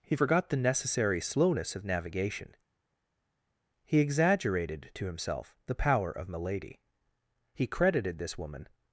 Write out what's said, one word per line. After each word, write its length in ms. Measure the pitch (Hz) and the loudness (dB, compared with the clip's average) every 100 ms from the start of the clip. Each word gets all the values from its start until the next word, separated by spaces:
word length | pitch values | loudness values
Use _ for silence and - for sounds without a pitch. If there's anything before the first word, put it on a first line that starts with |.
He 120 | _ | _
forgot 360 | 143 139 165 - | 0 4 2 2
the 80 | 135 | 0
necessary 640 | 123 131 - - 104 90 | 2 0 -2 0 2 0
slowness 540 | - 135 180 131 82 | -2 2 2 2 -4
of 100 | 98 | -8
navigation; 680 | 98 90 85 92 101 - - - _ _ _ _ _ _ _ _ _ _ _ _ | -2 -4 -2 -2 -2 -4 -12 -20 _ _ _ _ _ _ _ _ _ _ _ _
he 160 | _ 151 | _ 2
exaggerated 920 | 147 143 170 196 107 92 82 78 - | 4 4 4 4 2 0 -2 -6 -10
to 140 | - 98 | -6 -6
himself 500 | 85 - 69 57 _ | -4 -4 -4 -8 _
the 100 | - | -8
power 360 | 127 147 123 90 | 0 2 2 0
of 180 | - 95 | -6 -8
Milady. 520 | 85 87 98 - - _ _ _ _ _ _ _ | -4 -4 -4 -6 -18 _ _ _ _ _ _ _
He 120 | - 131 | -4 -4
credited 520 | - 180 165 95 82 | 2 4 4 -2 -4
this 180 | 85 - | -8 -6
woman 300 | 78 69 - _ _ | -8 -10 -14 _ _